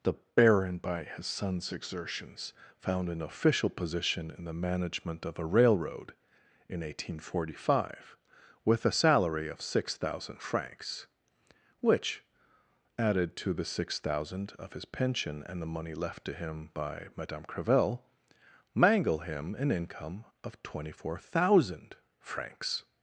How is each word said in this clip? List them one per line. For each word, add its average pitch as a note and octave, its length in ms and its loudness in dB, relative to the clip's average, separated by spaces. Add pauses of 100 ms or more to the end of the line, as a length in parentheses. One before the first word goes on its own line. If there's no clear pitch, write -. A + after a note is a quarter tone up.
The F2+ 100 2
Baron G2 640 6
by F2 240 -4
his - 240 -10
son's F#2 440 -2
exertions - 800 -8 (260)
found F#2 280 -2
an E2 140 -4
official - 480 2
position E2 600 -4
in F2 140 -12
the E2 80 -6
management F2 720 -2
of E2+ 120 -6
a E2+ 80 -4
railroad, F#2+ 720 4 (520)
in F2+ 140 -6
eighteen D#2 380 -8
forty E2 480 -4
five, - 500 -2 (480)
with A2+ 180 4
a A2 80 6
salary F2 560 4
of D2 140 -8
six - 360 -2
thousand - 440 -6
francs, - 640 -6 (760)
which, - 420 2 (720)
added F#2+ 400 2
to F#2+ 160 -2
the E2 120 -2
six - 340 -4
thousand D#2 540 -4
of - 200 -12
his F2+ 120 -10
pension B2 580 -4
and F2 180 -8
the E2 140 -4
money D#2+ 200 -6
left E2+ 320 -6
to D2 60 -4
him D#2+ 420 -8
by D2+ 420 -6
Madame D#2 260 -8
Crevel, G#2+ 640 2 (680)
mangle C#3+ 440 4
him E2 380 -6
an C3+ 160 0
income F2 540 -6 (180)
of - 180 -12
twenty D#2 300 -8
four E2 260 -6
thousand E3 760 4 (240)
francs. - 640 -8 (180)